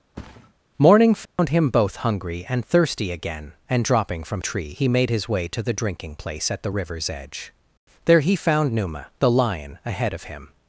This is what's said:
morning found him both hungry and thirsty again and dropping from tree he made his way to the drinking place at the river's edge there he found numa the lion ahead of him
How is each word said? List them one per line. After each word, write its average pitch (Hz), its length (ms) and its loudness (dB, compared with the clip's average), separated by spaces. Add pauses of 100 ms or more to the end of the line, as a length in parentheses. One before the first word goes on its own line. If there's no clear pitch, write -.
(760)
morning 214 380 8
found - 340 -2
him 156 200 2
both 107 280 2
hungry 90 520 -4
and 123 160 -2
thirsty 151 440 0
again 80 440 -8 (160)
and 123 160 2
dropping 98 400 0
from 98 160 -6
tree 80 380 -6
he 135 100 0
made 123 220 2
his 113 180 -2
way 90 220 -2
to 117 140 -6
the 117 100 -2
drinking 90 440 -6
place 78 340 -6
at 101 120 -6
the 101 80 -2
river's 87 400 -4
edge 71 440 -12 (540)
there 170 120 8
he 160 160 2
found 151 380 0
numa 85 340 -4 (140)
the 131 100 4
lion 95 560 0
ahead 113 260 -4
of 82 120 -10
him 69 280 -16 (160)